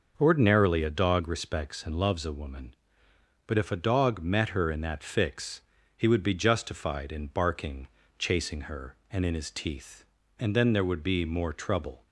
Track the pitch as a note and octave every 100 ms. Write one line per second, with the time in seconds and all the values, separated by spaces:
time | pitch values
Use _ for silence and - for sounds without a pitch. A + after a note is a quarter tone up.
0 | _ - D3+ D#3+ G#2 G#2+ G2+ E2 D#2 D2+
1 | F2+ F2+ E2 E2 - D#2+ D2 - - D#2+
2 | G2 F2 D#2+ D2 C#2+ C2+ B1 - _ _
3 | _ _ _ _ - G#2+ G2+ F#2+ A2 B2+
4 | C3+ G2 E2 G#2 A2 G2 D#2+ D#2 D#2+ D2
5 | - - E2 - - - _ _ _ _
6 | A2+ A2+ F#2 F#2 G#2+ A2+ - - E2+ C#2+
7 | C#2+ D2+ D2 - F2 E2+ D#2 C#2 C2+ _
8 | _ _ - F2 - D2+ C#2+ D2 C2 -
9 | _ G2 F2+ E2 D2 - - C#2 - -
10 | _ _ _ - A2 G#2+ A#2+ G#2+ F#2 F2
11 | E2+ F#2 E2 E2+ E2+ - - F#2 C#2+ B1
12 | _